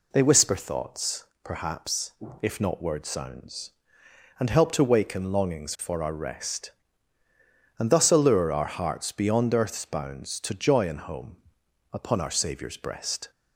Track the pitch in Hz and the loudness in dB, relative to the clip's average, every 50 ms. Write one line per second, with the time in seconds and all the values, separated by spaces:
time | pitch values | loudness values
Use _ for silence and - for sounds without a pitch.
0 | _ _ - 139 135 139 143 - - - 98 87 - - 71 65 - - _ - | _ _ 2 4 6 8 6 6 6 4 0 -4 -4 -6 -6 -6 -6 -8 _ -6
1 | - - - - - _ _ _ _ - - - - 80 80 - _ - - - | -6 -6 -6 -6 -12 _ _ _ _ -10 -8 -6 -4 -6 -6 -6 _ -6 -6 -4
2 | - - _ _ 110 - - - - 107 - - 104 92 - - 85 85 76 76 | -6 -8 _ _ -16 -16 -8 -4 -4 -4 -2 0 -2 -2 -2 -2 -4 -4 -4 -4
3 | 73 - - - 67 65 64 64 - - - - - - _ _ _ _ _ _ | -6 -8 -8 -8 -8 -10 -12 -16 -16 -14 -14 -14 -14 -14 _ _ _ _ _ _
4 | _ - - - - _ _ - 127 117 107 156 165 160 - - 147 120 120 110 | _ -20 -20 -20 -20 _ _ -4 -2 4 6 6 6 6 4 2 4 6 6 4
5 | 98 - - 95 92 95 95 101 98 92 82 76 76 73 - - - - 87 82 | 4 0 -4 -6 -4 0 0 0 0 0 -4 -6 -8 -10 -10 -10 -6 -6 -4 -2
6 | 80 78 78 78 78 64 62 - - - - - - - _ _ _ _ _ _ | -2 -4 -4 -4 -6 -8 -8 -8 -8 -8 -8 -8 -10 -14 _ _ _ _ _ _
7 | _ _ _ _ _ _ _ _ _ _ _ _ _ _ _ - 117 113 160 165 | _ _ _ _ _ _ _ _ _ _ _ _ _ _ _ -4 4 4 6 6
8 | - - 180 156 143 143 113 92 85 80 73 76 76 - - - 131 80 64 - | 6 6 6 6 8 6 6 6 4 2 0 0 -2 -2 -4 -4 -4 -4 -4 -4
9 | - - - - 101 104 107 117 120 120 120 117 110 104 - - - _ - 78 | -8 -10 -4 -2 0 2 2 2 2 2 2 0 0 -2 -4 -10 -10 _ -6 -6
10 | 71 69 69 67 67 - - - - - - 92 - 147 143 123 98 85 76 73 | -6 -6 -10 -12 -12 -12 -12 -10 -8 -8 -8 0 2 2 4 4 2 0 -4 -8
11 | - - 80 65 62 - - _ _ _ _ _ _ _ _ _ _ _ - 113 | -10 -10 -10 -10 -12 -14 -18 _ _ _ _ _ _ _ _ _ _ _ -12 -12
12 | - - 123 98 80 - - - - 82 67 - 65 60 - - - - - - | -2 -2 -2 -2 -2 -2 -2 -4 -4 -4 -6 -8 -10 -12 -12 -10 -10 -10 -10 -8
13 | - - - - - - _ _ _ _ _ | -6 -8 -8 -8 -10 -16 _ _ _ _ _